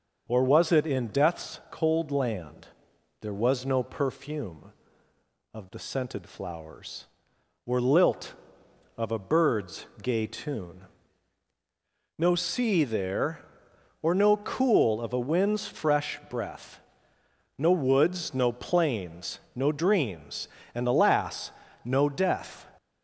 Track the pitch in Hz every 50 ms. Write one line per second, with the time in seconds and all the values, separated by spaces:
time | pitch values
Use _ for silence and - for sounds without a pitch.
0 | _ _ _ _ _ - 120 127 131 127 139 160 175 - 175 156 143 160 135 131
1 | 120 110 98 139 143 170 180 - - - - - - - - - 165 160 160 165
2 | 160 135 143 143 131 120 110 92 82 76 69 - - - _ _ _ _ _ _
3 | _ _ _ _ - 107 101 101 113 123 139 123 117 135 135 131 120 - - -
4 | 139 135 - - - 143 151 151 120 92 82 76 85 101 - _ _ _ _ _
5 | _ _ _ _ _ _ _ _ _ _ - 110 95 92 - 90 - - - 135
6 | 127 - - 104 87 - - - 98 90 85 82 78 80 73 - - - - -
7 | - _ _ _ _ _ _ _ _ _ _ _ _ 123 123 123 123 127 143 170
8 | 185 143 110 - - - - - - - - _ _ _ _ _ _ _ _ -
9 | 117 104 113 107 95 90 151 165 165 147 120 107 95 92 - - - - - -
10 | 101 127 120 113 110 104 - - - 151 143 110 90 87 85 92 101 - _ _
11 | _ _ _ _ _ _ _ _ _ _ _ _ _ _ _ _ _ _ _ _
12 | _ _ _ - 160 180 180 170 - - - - 247 226 208 170 147 120 110 101
13 | 95 92 95 107 131 156 160 - - - _ - _ _ _ _ _ _ _ _
14 | - 160 175 190 202 208 208 208 208 - - - 262 262 220 170 135 113 107 110
15 | 117 107 123 127 120 131 160 180 196 208 214 208 - - - - - 156 147 147
16 | 143 - - - - - - 120 104 87 73 - - - - - _ _ _ _
17 | _ _ _ _ _ _ _ _ _ _ _ - 143 170 185 170 135 131 135 135
18 | 151 180 180 180 165 - - 131 127 123 113 - - - - 175 170 151 123 104
19 | 92 85 82 87 87 - - - _ _ _ 123 135 147 151 139 160 190 214 185
20 | 135 110 90 78 76 76 - - - - - - - - _ 120 123 123 123 151
21 | 196 202 143 110 92 90 - - - - - - - - - _ _ 120 127 135
22 | 147 147 139 131 190 185 131 90 - - - - - - _ _ _ _ _ _